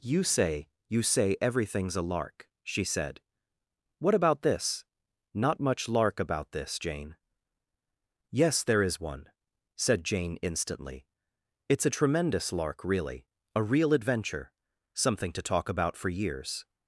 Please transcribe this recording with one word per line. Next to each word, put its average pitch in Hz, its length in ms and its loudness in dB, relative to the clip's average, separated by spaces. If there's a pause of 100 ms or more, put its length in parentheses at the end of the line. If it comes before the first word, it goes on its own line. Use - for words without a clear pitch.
You 151 200 0
say 80 440 0 (220)
you 113 140 2
say 98 360 2
everything's 104 560 0
a 95 60 0
lark," 85 480 -6 (140)
she - 220 -4
said." 76 360 -4 (800)
What 196 160 2
about 165 280 4
this? - 420 0 (480)
Not 117 260 0
much 131 300 -2
lark 113 320 2
about 76 320 -4
this, 71 260 -6
Jane?"" 76 380 -8 (1120)
Yes, 156 320 2
there 110 180 4
is 92 200 0
one" 76 280 -10 (460)
said 95 300 0
Jane 87 360 -2
instantly." 71 640 -6 (600)
It's - 180 2
a 151 60 4
tremendous 143 600 0
lark 80 320 -4
really, 78 420 -2 (300)
a 113 40 2
real 143 320 4
adventure, 110 600 0 (400)
something 101 400 0
to 92 100 -6
talk 87 240 2
about 85 300 0
for 98 120 -4
years. 87 560 -6 (220)